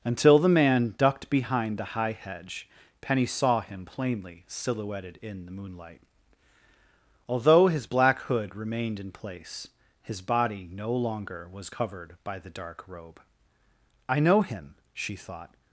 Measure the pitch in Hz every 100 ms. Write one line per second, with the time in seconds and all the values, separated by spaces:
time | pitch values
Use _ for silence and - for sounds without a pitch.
0 | - 120 151 147 180 170 143 127 120 -
1 | 139 - - 139 120 127 110 104 98 113
2 | 110 104 98 90 90 - - _ _ _
3 | - 131 123 - 135 117 101 95 90 -
4 | 131 110 92 85 _ - - 110 104 101
5 | 92 85 110 98 87 95 98 90 85 85
6 | _ _ _ _ _ _ _ _ _ _
7 | _ _ - 123 123 165 185 160 113 123
8 | 131 131 - 120 104 104 110 117 113 104
9 | 98 - 104 87 82 - - _ _ _
10 | - 98 92 120 120 101 90 95 107 123
11 | 120 107 98 87 87 95 92 - 113 98
12 | 82 87 - 98 90 90 85 85 - 87
13 | 82 80 _ _ _ _ _ _ _ _
14 | - 135 156 208 202 98 71 - _ -
15 | - 98 - 85 87 _ _